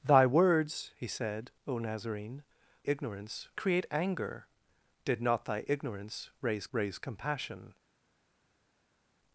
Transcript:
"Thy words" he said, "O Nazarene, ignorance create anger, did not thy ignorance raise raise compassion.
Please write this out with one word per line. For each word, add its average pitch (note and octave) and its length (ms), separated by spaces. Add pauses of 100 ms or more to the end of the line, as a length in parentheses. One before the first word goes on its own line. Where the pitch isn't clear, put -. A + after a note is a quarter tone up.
"Thy C3+ 220
words" D#3 720
he A#2+ 100
said, A2 440 (160)
"O B2+ 100
Nazarene, A2 680 (440)
ignorance A2 680
create F3+ 340
anger, E3 560 (580)
did A#2+ 160
not A#2+ 240
thy A2 240
ignorance A2 640 (100)
raise A2 300
raise G#2 280
compassion. G#2+ 760 (1600)